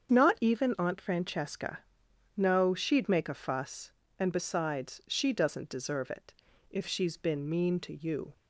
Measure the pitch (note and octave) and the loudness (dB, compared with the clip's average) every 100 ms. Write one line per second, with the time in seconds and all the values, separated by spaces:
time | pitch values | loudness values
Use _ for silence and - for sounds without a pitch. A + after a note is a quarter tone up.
0 | _ B3 D4 A#4 A3+ A3+ C4 A#3+ F3 F#3 | _ 6 6 6 2 2 0 0 -2 -2
1 | - F3 F3+ E3+ D3+ - - - _ _ | -2 -2 -2 -4 -6 -6 -8 -10 _ _
2 | _ _ _ - F#3+ F#3 F#3 F#3 - C#4+ | _ _ _ 0 2 4 4 0 2 2
3 | G#3 F3 D#3+ C3+ - C3 C#3 - - _ | 4 2 0 -8 -4 -4 -6 -12 -16 _
4 | _ _ F#3+ F3 - F3 D#3+ C#3+ - - | _ _ -2 0 -2 -2 -2 -4 -6 -14
5 | _ - C4+ A3+ D3+ B2+ C3+ C3 - C#3+ | _ 0 0 2 0 0 -8 -8 -4 -4
6 | B2+ - - _ _ _ _ - - - | -4 -8 -12 _ _ _ _ -8 -6 -2
7 | F3+ - E3 D3 C#3+ E3+ F3 F3+ - D3+ | -2 -2 -2 -2 -2 0 2 0 -4 -8
8 | D#3+ D3+ D#3 - | -4 -4 -6 -16